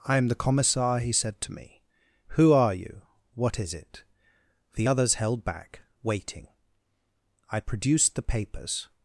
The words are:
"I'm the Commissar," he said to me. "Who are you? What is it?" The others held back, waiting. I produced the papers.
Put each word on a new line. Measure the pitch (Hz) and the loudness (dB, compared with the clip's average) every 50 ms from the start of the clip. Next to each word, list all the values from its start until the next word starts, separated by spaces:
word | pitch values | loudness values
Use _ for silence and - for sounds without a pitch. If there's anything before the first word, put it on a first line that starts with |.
| - | 0
"I'm | - 135 135 127 117 | 2 2 2 2 2
the | 117 | 0
Commissar," | - - 135 131 139 139 - - 131 123 123 123 123 | 0 0 2 2 4 2 2 2 2 0 0 0 0
he | 120 120 | -2 0
said | 113 - - 110 104 _ | 0 0 -2 -2 -6 _
to | - - | -10 -10
me. | - - - - - _ _ _ _ _ _ _ _ _ _ - | -10 -16 -18 -20 -20 _ _ _ _ _ _ _ _ _ _ -4
"Who | - - 160 160 151 | 2 4 6 8 8
are | 139 123 110 95 | 6 6 4 0
you? | 92 92 - - 101 - _ _ _ _ _ _ | -4 -8 -12 -14 -18 -20 _ _ _ _ _ _
What | 117 120 117 - - | -2 -2 -2 -2 -4
is | 104 82 85 | -8 -8 -10
it?" | 80 - _ - - - _ _ _ _ _ _ _ _ _ _ _ _ _ _ | -12 -14 _ -20 -20 -20 _ _ _ _ _ _ _ _ _ _ _ _ _ _
The | - 110 | -2 0
others | 127 135 127 127 117 - | 2 2 2 2 2 0
held | - 110 110 123 117 | 0 0 -2 -2 -2
back, | - - 82 85 85 _ - - - _ _ _ | -4 -8 -8 -8 -14 _ -20 -20 -20 _ _ _
waiting. | - 110 107 98 - - - 76 76 - _ _ _ _ _ _ _ _ _ _ _ _ _ _ _ _ _ _ _ _ | -4 -4 -4 -4 -6 -12 -16 -16 -20 -20 _ _ _ _ _ _ _ _ _ _ _ _ _ _ _ _ _ _ _ _
I | - 110 | -8 -6
produced | - - - 101 - 131 151 156 - - _ | -4 -4 -6 -2 0 2 2 2 2 0 _
the | - | -2
papers. | - - - 117 104 - - - - - - - - - _ _ | -4 -2 -2 -2 -4 -6 -10 -12 -10 -8 -8 -10 -10 -14 _ _